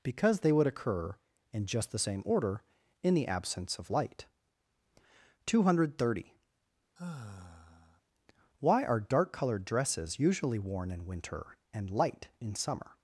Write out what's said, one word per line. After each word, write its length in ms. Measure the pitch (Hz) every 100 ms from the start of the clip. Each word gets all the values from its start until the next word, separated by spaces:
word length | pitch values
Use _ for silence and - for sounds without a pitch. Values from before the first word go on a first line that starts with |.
Because 360 | 135 - 214 202
they 120 | 160
would 140 | 151
occur, 520 | 143 - 127 92 82 - _ _ _
in 140 | 107 101
just 240 | 117 -
the 80 | 107
same 240 | - 98
order, 380 | 98 220 101 101 _ _ _ _
in 100 | 180
the 140 | 175 -
absence 500 | 90 - - 90 -
of 140 | 87
light. 340 | 120 123 - - _ _ _ _ _ _ _ _ - _ _
Two 160 | - 226
hundred 380 | 185 175 160 -
thirty. 340 | 120 110 - _ _ _ _ _ _ _ 175 147 110 95 90 82 82 82 _ _ _ _ _ _ _ _
Why 260 | 139 233 -
are 160 | 117
dark 320 | 101 131 185
coloured 320 | - 131 104 95
dresses 540 | 113 135 - 82 -
usually 400 | 156 190 139 113
worn 300 | 98 95 90
in 160 | 87 85
winter, 520 | 90 - - - - _
and 160 | 113 95
light 400 | 104 156 - - _
in 140 | 110
summer? 360 | 101 - 131 - -